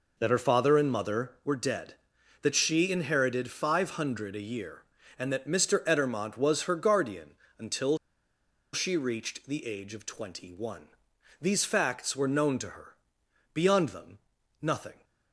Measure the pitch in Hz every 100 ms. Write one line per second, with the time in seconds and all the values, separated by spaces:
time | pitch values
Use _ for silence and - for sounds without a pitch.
0 | _ _ 113 120 - 123 131 151 147 113
1 | 98 107 127 - 143 139 135 101 80 -
2 | _ _ _ _ 143 - - 160 185 180
3 | 135 143 131 123 120 - 151 165 180 -
4 | 147 107 101 104 104 120 87 76 _ _
5 | - - 131 131 143 185 - 202 - 156
6 | 131 110 107 110 143 151 - 170 214 202
7 | 131 90 76 _ _ _ 113 - 135 156
8 | _ _ _ _ _ _ _ - 185 175
9 | 127 113 - - - 147 123 101 98 110
10 | - - 104 87 90 90 113 85 - _
11 | _ _ _ _ 165 202 - 208 143 120
12 | - 131 135 143 147 127 98 - - _
13 | _ _ _ _ _ 156 180 196 151 85
14 | 80 98 _ _ _ _ 151 127 - -
15 | _ _ _